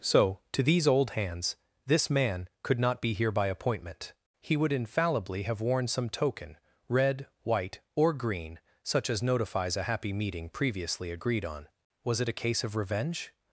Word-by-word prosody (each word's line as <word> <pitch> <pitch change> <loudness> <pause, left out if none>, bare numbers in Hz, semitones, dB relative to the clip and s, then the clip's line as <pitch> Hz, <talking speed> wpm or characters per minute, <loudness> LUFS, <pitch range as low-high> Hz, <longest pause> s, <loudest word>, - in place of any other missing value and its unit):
So, 95 0 +5
to 135 - +2
these 160 +3 +5
old 135 -4 +5
hands, 90 -5 -2 0.3
this 150 +4 +4
man 115 -11 +1
could 135 -3 +1
not 125 0 +2
be 115 -1 +1
here 110 +2 +1
by 105 -2 +2
appointment; 95 - -4 0.3
he 155 - 0
would 155 -1 +2
infallibly 115 - 0
have 115 -1 -3
worn 125 +2 +1
some 120 0 0
token, - - -3 0.3
red, 135 +2 +2 0.2
white, 100 -4 -1 0.2
or 155 +2 +5
green, 95 - -4 0.2
such - - +1
as - - 0
notifies 115 -8 0
a - - -1
happy 110 -3 -2
meeting 95 -5 -4
previously 90 - -2
agreed 105 +6 -1
on. 75 -2 -8 0.4
Was 120 0 +1
it 125 - 0
a - - -1
case 115 +1 0
of 110 -2 -4
revenge? 110 - -2
115 Hz, 175 wpm, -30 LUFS, 95-130 Hz, 0.4 s, So